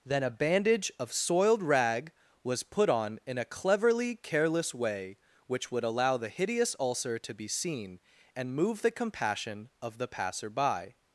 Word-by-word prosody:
Then 140 +1 0
a 130 - 0
bandage 190 - +3
of 125 -2 -6
soiled 195 +6 +4
rag 145 -3 +3 0.3
was 125 -2 -2
put 210 +1 +2
on 110 -1 +1
in 130 -1 -5
a 120 - -2
cleverly 235 - +2
careless 165 -4 +1
way 100 -6 -4 0.3
which 125 - -2
would 120 -1 -2
allow 125 +3 +2
the 115 -3 -4
hideous 235 - 0
ulcer 125 -2 -1
to 120 - -9
be 110 -1 -11
seen, 105 - -3 0.4
and 125 0 -5
move 200 - 0
the 230 - +5
compassion 110 - -4
of 115 -2 -8
the 125 0 -4
passer 95 +3 -5
by. - - -1
130 Hz, 165 wpm, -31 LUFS, 115-190 Hz, 0.4 s, the